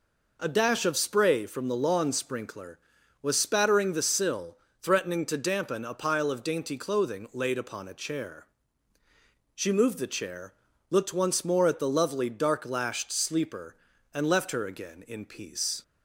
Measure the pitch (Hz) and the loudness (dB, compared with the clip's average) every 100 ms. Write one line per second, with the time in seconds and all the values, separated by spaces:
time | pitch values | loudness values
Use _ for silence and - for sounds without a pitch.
0 | _ _ _ _ 170 147 226 226 185 147 | _ _ _ _ -2 2 2 4 2 2
1 | - 208 202 127 101 135 127 120 147 180 | 0 4 6 4 0 -4 -2 0 2 2
2 | 151 127 - 127 104 104 90 85 _ _ | 2 -2 -4 -8 -8 -12 -14 -16 _ _
3 | _ _ 143 139 - 208 208 202 190 160 | _ _ 0 0 2 4 6 4 4 0
4 | - - 190 110 85 - _ _ - 185 | 0 0 0 -2 -8 -16 _ _ 2 2
5 | 175 175 156 151 151 196 165 113 117 127 | 4 -2 -2 -2 -2 -2 -2 -6 -6 -4
6 | 156 151 147 127 139 165 - 135 - 208 | 0 2 0 -2 -4 -4 -6 -10 -2 0
7 | 170 98 110 123 127 127 - 104 95 92 | 0 -4 -10 -4 -2 -2 -4 -10 -12 -12
8 | - 147 101 78 - _ _ _ _ _ | -8 -6 -6 -12 -20 _ _ _ _ _
9 | _ _ _ _ _ - 196 196 247 185 | _ _ _ _ _ -2 2 4 4 2
10 | 127 - 98 90 95 _ _ _ _ 185 | -6 -4 -6 -8 -14 _ _ _ _ 0
11 | 190 175 185 - 170 180 175 151 139 143 | 2 0 0 0 2 4 4 4 0 2
12 | 165 139 123 110 151 151 123 127 120 110 | 2 0 -2 0 0 0 -2 -2 -2 -4
13 | - - - 160 156 95 82 _ _ _ | -6 -4 0 0 -2 -6 -14 _ _ _
14 | _ 147 151 185 - 127 101 95 90 82 | _ -4 2 2 0 -4 -4 -8 -14 -14
15 | 92 113 104 - 90 73 - - - _ | -12 -12 -12 -14 -12 -6 -4 -6 -10 _